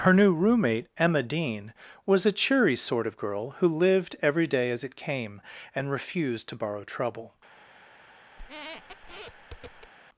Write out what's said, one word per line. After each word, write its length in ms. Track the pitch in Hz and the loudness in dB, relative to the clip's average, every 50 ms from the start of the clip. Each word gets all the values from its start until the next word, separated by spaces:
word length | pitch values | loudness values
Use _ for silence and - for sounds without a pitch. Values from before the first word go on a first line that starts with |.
Her 120 | - 185 185 | 6 6 8
new 200 | 190 208 202 175 | 8 6 6 4
roommate, 540 | - 156 220 247 233 170 120 110 113 - _ _ | 4 4 4 4 4 2 2 0 0 -4 _ _
Emma 240 | - 165 175 165 147 | 0 2 2 2 0
Dean, 520 | 123 113 143 165 165 131 110 104 101 107 - _ - - - - _ | -2 -2 -4 -4 -4 -4 -6 -8 -10 -16 -20 _ -20 -20 -20 -10 _
was 180 | - 196 190 180 | 2 4 4 4
a 60 | 214 | 2
cheery 440 | 196 - - - 269 269 240 165 123 | 2 2 2 2 4 4 4 2 2
sort 300 | 117 - - 131 117 110 | 0 0 0 0 -2 -2
of 120 | 110 - | -4 -6
girl 340 | - - 101 101 101 110 139 - - | -6 -6 -4 -4 -4 -6 -8 -2 0
who 80 | 185 | 2
lived 480 | 170 160 156 180 190 190 190 180 - - - | 2 2 4 2 4 4 2 0 -4 -8 0
every 280 | - 147 143 170 165 | 0 0 2 2 0
day 240 | 143 143 127 123 123 | 2 2 0 2 0
as 120 | 120 120 139 | -2 -4 -6
it 120 | 127 - | -10 -10
came 460 | - - - 143 131 117 104 101 101 - - - - - - _ | -10 -8 -6 -6 -6 -6 -10 -12 -16 -20 -20 -20 -18 -20 -10 _
and 160 | 139 139 139 | -6 -4 -4
refused 580 | 139 131 - - - 180 156 131 117 113 - - | -4 -6 -6 -6 -4 -2 -2 -2 -2 -4 -6 -10
to 60 | 131 | -8
borrow 280 | - 113 104 104 104 101 | -6 -6 -6 -6 -8 -8
trouble. 520 | - - - 131 120 113 117 113 110 _ _ _ - - - - - - - - - - - - - - - - - - - - - 285 302 294 311 320 247 - - - - - - 349 370 359 - - - - - - - - 480 - - - - - - - - _ | -10 -6 -4 -4 -4 -4 -8 -16 -16 _ _ _ -20 -20 -20 -20 -20 -20 -20 -20 -20 -20 -20 -20 -20 -20 -20 -20 -20 -18 -18 -16 -14 -14 -14 -12 -14 -14 -16 -18 -20 -20 -20 -20 -18 -18 -16 -16 -18 -20 -20 -20 -20 -18 -18 -18 -20 -20 -20 -20 -20 -20 -20 -20 -20 _